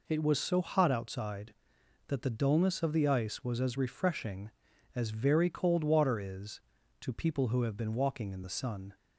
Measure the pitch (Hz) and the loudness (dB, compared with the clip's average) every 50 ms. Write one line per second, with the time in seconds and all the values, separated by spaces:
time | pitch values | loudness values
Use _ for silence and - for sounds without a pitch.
0 | _ _ 156 151 156 151 151 - - - 180 180 175 - - 190 180 151 127 117 | _ _ -2 0 2 2 2 2 0 0 0 0 0 0 2 4 4 4 4 0
1 | 117 - - 131 110 104 104 101 104 110 - _ _ _ _ _ _ _ _ _ | -2 -6 -6 -6 -6 -6 -6 -8 -10 -12 -16 _ _ _ _ _ _ _ _ _
2 | _ - 143 127 - 127 113 107 139 139 147 160 185 190 170 - - 156 151 160 | _ -6 -6 -2 -2 -2 0 2 2 4 4 6 4 2 2 0 -2 0 2 2
3 | 147 143 139 123 113 104 - - - 123 120 117 131 127 120 135 131 120 - - | 4 4 4 2 2 -2 -4 -4 -4 -2 0 0 0 0 0 0 -2 -2 -2 0
4 | - 180 160 - - 110 95 95 101 107 _ _ _ _ _ _ _ _ _ 123 | 0 0 0 0 -6 -6 -6 -6 -10 -12 _ _ _ _ _ _ _ _ _ -4
5 | 117 110 110 110 113 139 147 160 175 180 - - - 175 170 170 156 151 156 156 | -2 -2 -2 0 2 2 4 4 2 0 0 0 0 2 2 2 2 2 4 4
6 | 151 139 120 104 98 95 95 95 101 104 - - _ _ _ _ _ _ _ _ | 4 2 0 -2 -4 -6 -8 -8 -10 -12 -12 -16 _ _ _ _ _ _ _ _
7 | - 135 120 - - 165 - - 131 113 117 127 120 117 104 107 113 107 110 117 | -6 -6 -4 0 -2 -2 0 0 0 2 2 0 0 0 -2 -2 -4 -2 0 0
8 | 135 139 - - 110 98 95 92 92 92 - - - 120 107 98 95 98 - _ | 0 -2 -2 -4 -6 -6 -4 -6 -8 -8 -8 -6 -4 -4 -4 -6 -8 -12 -14 _
9 | _ _ _ | _ _ _